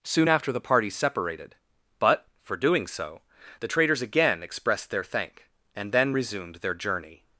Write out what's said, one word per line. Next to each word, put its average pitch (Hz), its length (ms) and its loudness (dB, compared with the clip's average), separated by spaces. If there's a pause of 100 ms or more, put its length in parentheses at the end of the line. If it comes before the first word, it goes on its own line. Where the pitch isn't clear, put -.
Soon 160 260 2
after 156 240 2
the 120 80 -4
parties 110 360 2
separated, 85 600 -4 (420)
but, 117 280 4 (160)
for - 140 -6
doing 135 320 0
so, 80 340 -10 (380)
the 113 80 -6
traders 156 340 2
again 123 400 2
expressed - 480 -4
their 95 140 -2
thank, - 440 -6 (280)
and 101 160 -8
then 131 220 4
resumed 104 440 -4
their 90 180 -4
journey. 85 520 -6 (140)